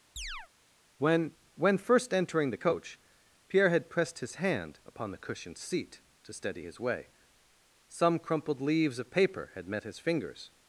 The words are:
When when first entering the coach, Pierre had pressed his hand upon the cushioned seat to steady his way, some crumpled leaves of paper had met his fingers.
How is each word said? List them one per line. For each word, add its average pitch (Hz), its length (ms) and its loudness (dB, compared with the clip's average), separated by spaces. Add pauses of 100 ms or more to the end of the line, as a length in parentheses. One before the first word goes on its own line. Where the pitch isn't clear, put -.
(960)
When 156 340 2 (240)
when 185 220 4
first 247 360 4
entering 160 380 2
the - 140 -6
coach, - 380 -2 (480)
Pierre 190 220 6
had 170 200 2
pressed - 300 0
his - 160 -8
hand 110 500 -2
upon 107 260 -6
the 87 60 -8
cushioned - 400 -10
seat - 420 -6 (240)
to - 80 -16
steady 90 320 -8
his 85 160 -14
way, 110 280 -4 (800)
some 170 320 2
crumpled 151 420 -2
leaves 151 360 2
of 127 140 -8
paper 185 460 0
had 90 120 -10
met 101 160 -4
his 104 160 -10
fingers. 110 520 -4 (160)